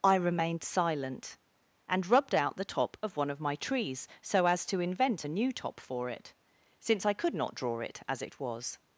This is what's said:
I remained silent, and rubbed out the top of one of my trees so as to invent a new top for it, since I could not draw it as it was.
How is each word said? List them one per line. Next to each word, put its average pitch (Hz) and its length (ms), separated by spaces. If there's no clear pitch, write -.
I 190 120
remained 170 480
silent, 151 720
and 185 200
rubbed 247 280
out 143 220
the 185 80
top - 380
of 202 140
one 143 120
of 143 100
my 147 160
trees 180 520
so 185 260
as 175 200
to 190 120
invent 185 460
a 147 60
new 214 220
top - 280
for 123 300
it, - 240
since 214 260
I 208 80
could 262 220
not 139 200
draw 117 260
it - 260
as 131 140
it - 180
was. 120 400